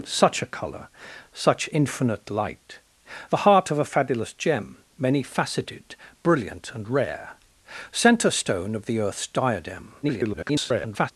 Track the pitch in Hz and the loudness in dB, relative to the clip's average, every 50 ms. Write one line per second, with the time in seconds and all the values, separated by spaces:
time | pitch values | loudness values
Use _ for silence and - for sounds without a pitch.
0 | 104 - - - 208 175 - - - - - - - 76 76 - - - _ - | -8 -4 2 4 4 4 4 0 -6 -6 -6 -8 -8 -8 -8 -10 -14 -18 _ -20
1 | - - - - - _ _ - - 156 131 - - - - 156 143 127 - - | -20 -18 -18 -18 -20 _ _ 2 4 4 4 4 -2 -2 2 2 2 2 0 -2
2 | 135 120 107 - _ - 101 107 107 92 - _ _ - - - _ _ _ _ | 0 0 0 -2 _ -6 -4 -4 -4 -4 -6 _ _ -20 -20 -20 _ _ _ _
3 | _ - - - - - - 147 - 208 202 185 - - 156 147 135 - - 151 | _ -18 -16 -16 -2 -2 -2 4 6 8 8 8 6 2 -2 -2 -2 0 2 0
4 | 139 - 131 117 110 - - _ - 170 151 117 65 65 64 - _ _ _ - | 2 2 0 -2 -2 -6 -8 _ 0 0 0 0 -2 -8 -14 -20 _ _ _ -2
5 | 131 127 139 143 123 - - - 147 - - - 123 - - - - _ - _ | 0 2 2 0 -2 -2 -2 -2 -2 0 -2 -6 -6 -6 -12 -16 -18 _ -20 _
6 | - - - _ - 165 170 143 101 82 - 92 - - - 117 104 107 127 143 | -20 -20 -20 _ 2 2 2 2 0 -6 -10 -12 -14 -12 -12 -10 -6 -2 0 0
7 | 117 85 71 - - - - _ _ _ _ _ _ - - - - - - - | 0 -2 -4 -8 -12 -16 -18 _ _ _ _ _ _ -18 -16 -16 -16 -8 -4 4
8 | - 233 240 226 - 190 - - - - 110 90 90 104 110 107 104 - 117 110 | 6 6 6 8 4 2 2 2 0 0 -2 -2 -2 -4 -4 -4 -4 -2 -2 0
9 | 107 98 90 - - - - 143 127 127 110 90 80 92 95 85 78 - - - | 0 -2 -2 -4 -8 -4 -2 2 2 2 0 0 -4 -10 -12 -12 -16 -18 -14 -4
10 | - 147 127 98 - 107 101 - - - 147 147 - - 127 101 - 113 101 - | -4 -2 0 0 -2 -2 -2 -4 -2 0 0 0 0 0 -2 -2 -2 -4 -2 -2
11 | 165 - _ | -2 -2 _